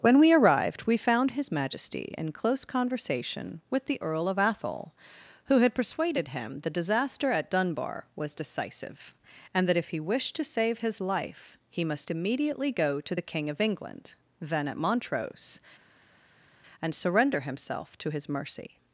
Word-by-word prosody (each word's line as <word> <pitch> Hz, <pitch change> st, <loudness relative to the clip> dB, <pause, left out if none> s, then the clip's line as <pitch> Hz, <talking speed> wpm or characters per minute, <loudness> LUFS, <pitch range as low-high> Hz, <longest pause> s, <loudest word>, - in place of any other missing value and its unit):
When 240 Hz, +3 st, +9 dB
we 320 Hz, +3 st, +10 dB
arrived, 325 Hz, -, +6 dB
we 230 Hz, +1 st, +5 dB
found 245 Hz, +3 st, +3 dB
his 285 Hz, +1 st, -4 dB
majesty 140 Hz, -4 st, -3 dB
in 160 Hz, -1 st, -4 dB
close 235 Hz, -, 0 dB
conversation 250 Hz, -, -3 dB
with 265 Hz, +1 st, 0 dB
the 285 Hz, -3 st, -2 dB
Earl 160 Hz, +2 st, -1 dB
of 190 Hz, +1 st, 0 dB
Athol, 215 Hz, +2 st, 0 dB, 0.5 s
who 270 Hz, -2 st, +6 dB
had 245 Hz, -1 st, +5 dB
persuaded 305 Hz, +5 st, 0 dB
him 125 Hz, +2 st, -7 dB
the 165 Hz, -, -2 dB
disaster 230 Hz, -, +1 dB
at -, -, 0 dB
Dunbar 185 Hz, -4 st, -1 dB
was 150 Hz, -1 st, -5 dB
decisive, 145 Hz, -6 st, -7 dB, 0.4 s
and 185 Hz, -1 st, +3 dB
that 180 Hz, -, +5 dB
if 170 Hz, -, 0 dB
he 165 Hz, -, -3 dB
wished 230 Hz, +12 st, -1 dB
to 315 Hz, -, -1 dB
save 230 Hz, -4 st, 0 dB
his 225 Hz, -3 st, -3 dB
life, 190 Hz, -1 st, -4 dB
he 175 Hz, -, -2 dB
must 150 Hz, -2 st, -4 dB
immediately 265 Hz, -, 0 dB
go 150 Hz, -, +1 dB
to 150 Hz, +5 st, -5 dB
the 180 Hz, -, -1 dB
King 155 Hz, -3 st, -4 dB
of 150 Hz, -, -6 dB
England, 210 Hz, -3 st, -2 dB, 0.3 s
then 155 Hz, -3 st, -2 dB
at -, -, -6 dB
Montrose, 230 Hz, +10 st, -2 dB, 1.2 s
and 165 Hz, -1 st, -1 dB
surrender 205 Hz, -, +3 dB
himself 135 Hz, 0 st, -6 dB
to 155 Hz, -, -4 dB
his 150 Hz, -1 st, -6 dB
mercy. 140 Hz, -1 st, -4 dB
190 Hz, 165 wpm, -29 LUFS, 155-250 Hz, 1.2 s, we